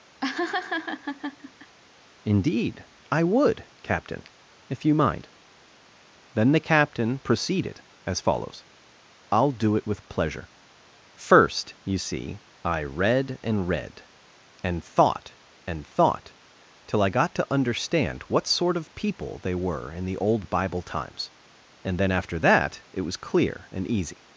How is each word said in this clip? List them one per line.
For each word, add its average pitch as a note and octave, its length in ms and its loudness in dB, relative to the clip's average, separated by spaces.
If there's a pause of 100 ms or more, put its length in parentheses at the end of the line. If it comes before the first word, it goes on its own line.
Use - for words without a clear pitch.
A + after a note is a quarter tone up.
(2250)
'Indeed, C3+ 580 0 (260)
I D#3 140 2
would, A#3 420 2 (160)
captain, - 420 -4 (440)
if - 160 -8
you D3+ 100 4
mind.' C3+ 360 2 (1040)
Then A2+ 180 4
the D#3+ 80 4
captain C#3 600 2
proceeded - 640 -2 (240)
as F#2 140 -4
follows: - 440 -2 (680)
'I'll B2+ 220 4
do G#2+ 240 2
it - 100 -2
with - 220 -6
pleasure. D2+ 420 -4 (640)
First, - 600 4 (100)
you F#2+ 140 -2
see, D2+ 440 -8 (220)
I E2 180 -2
read A2 600 0
and G2+ 240 0
read, - 380 -4 (580)
and F2 200 -2
thought - 500 0 (320)
and D#2 200 -6
thought, - 480 0 (520)
till G#2+ 160 0
I G2 80 4
got C#3 260 0
to - 180 -2
understand A#2+ 680 0
what C3+ 220 -2
sort F3 300 0
of E3 180 -8
people E3 460 -6
they F#2 140 -4
were D#2+ 380 -4
in F2+ 140 -6
the F#2+ 100 -2
old G#2 340 0
Bible F#2 320 -2
times, - 480 -8 (540)
and F#2 140 -2
then F#2+ 120 2
after F2+ 300 -2
that C#3+ 420 2 (100)
it F#2+ 100 -4
was E2 140 -6
clear - 540 -2
and F#2+ 160 -6
easy. G2+ 380 -4 (140)